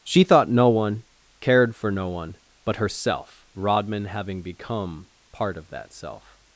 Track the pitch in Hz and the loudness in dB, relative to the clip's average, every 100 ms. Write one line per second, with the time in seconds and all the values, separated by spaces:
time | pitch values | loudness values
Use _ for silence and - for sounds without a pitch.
0 | - - 190 160 117 120 123 113 107 107 | 4 4 6 6 6 4 6 4 0 -4
1 | - _ _ _ - 127 120 113 107 98 | -10 _ _ _ 2 4 4 0 -4 -4
2 | 92 87 80 80 _ _ - 107 104 - | -4 -6 -8 -14 _ _ -6 -2 -4 -2
3 | 120 82 - - _ 98 101 104 104 104 | -4 -4 -8 -20 _ -6 -2 -2 -2 -8
4 | 101 101 98 95 90 85 - 113 92 78 | -8 -8 -8 -10 -10 -14 -8 -6 -6 -10
5 | - _ _ - 104 82 - 65 - - | -16 _ _ -8 -6 -6 -14 -16 -16 -16
6 | 73 - _ _ _ | -16 -16 _ _ _